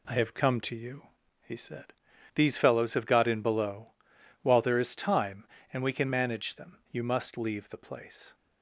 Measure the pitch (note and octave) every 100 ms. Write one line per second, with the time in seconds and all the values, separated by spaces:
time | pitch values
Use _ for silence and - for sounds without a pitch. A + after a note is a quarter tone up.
0 | - A#2+ A2+ - C3+ B2 - A2+ A#2+ C#3
1 | - _ _ _ _ A#2 - - - _
2 | _ - - - D3+ - C#3 A#2 A#2 C3
3 | A2+ A#2+ A#2 A2 A2 A2 G#2 G2+ - _
4 | _ _ - _ C#3 B2 B2 A#2+ B2 -
5 | - F3+ G2+ G2 - - - C3 C3 C3
6 | C3+ B2+ B2+ A2 - - - - _ A#2+
7 | A#2+ B2+ - - A2+ G#2 - - - C3+
8 | - - - - _ _